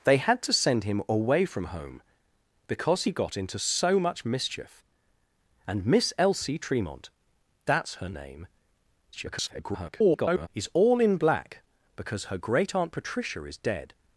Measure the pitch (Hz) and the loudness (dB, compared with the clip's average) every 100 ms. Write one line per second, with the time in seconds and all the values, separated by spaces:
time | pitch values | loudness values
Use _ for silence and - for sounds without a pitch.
0 | 127 135 175 247 - - 156 120 101 104 | 6 4 4 2 2 2 4 2 0 -2
1 | - 110 110 151 190 107 87 85 71 64 | 0 0 2 2 2 -4 -6 -8 -12 -16
2 | _ _ _ _ _ _ - - - 185 | _ _ _ _ _ _ -8 -2 0 2
3 | 226 170 85 101 95 - - - 175 196 | 0 -2 -4 -4 -6 -4 -4 0 2 2
4 | 175 - 117 127 - - - - _ _ | 0 -4 -4 -4 -4 -8 -14 -20 _ _
5 | _ _ _ _ _ _ - 101 98 208 | _ _ _ _ _ _ -6 -2 4 4
6 | - - 190 - - 151 - 127 87 67 | 2 2 2 2 -4 -6 -2 -2 -2 -8
7 | - _ _ _ _ _ - 151 - - | -18 _ _ _ _ _ 0 0 -2 -10
8 | 92 95 69 69 87 _ _ _ _ _ | -10 -8 -12 -14 -18 _ _ _ _ _
9 | _ - - - - - - 95 85 - | _ -12 -10 -6 -8 -8 -6 -6 -6 2
10 | 208 151 123 175 - 107 - 165 220 247 | 4 4 2 0 -2 -8 -2 4 4 6
11 | 220 185 160 110 - - _ _ _ - | 4 4 2 2 -4 -20 _ _ _ -12
12 | - 101 - 95 - 123 190 190 170 - | -6 -6 -4 -6 0 0 2 -2 -2 -6
13 | - 247 - 175 73 - 120 92 65 _ | -6 -6 -6 -8 -10 -4 -4 -4 -8 _
14 | _ | _